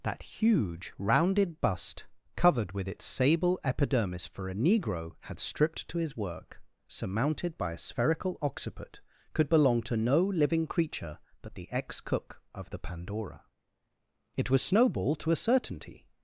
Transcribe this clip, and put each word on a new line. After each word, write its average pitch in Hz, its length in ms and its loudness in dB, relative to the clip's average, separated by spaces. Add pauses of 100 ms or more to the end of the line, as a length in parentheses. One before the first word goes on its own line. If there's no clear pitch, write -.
That - 200 -4
huge, 110 760 0
rounded 165 640 2
bust - 440 -2 (300)
covered 123 360 4
with 95 160 -4
its - 160 -6
sable 165 600 2
epidermis 113 600 0
for 95 220 -8
a 92 60 -4
negro 104 680 0
had - 180 -10
stripped - 500 -2
to 170 80 -6
his 160 180 -4
work, 90 480 -8 (240)
surmounted 131 720 -2
by 85 160 -2
a 82 40 -6
spherical 160 640 -2
occiput, - 600 -6 (320)
could 151 160 2
belong 131 340 4
to 113 140 -2
no 127 280 2
living 165 400 0
creature 143 540 -4 (220)
but - 140 -12
the 90 140 -8
ex - 300 -4
cook - 420 -6 (120)
of 92 160 -10
the - 100 -8
Pandora. 87 640 -6 (920)
It - 140 0
was 131 120 4
Snowball 156 540 4
to - 160 -2
a 160 40 4
certainty! - 720 -2 (160)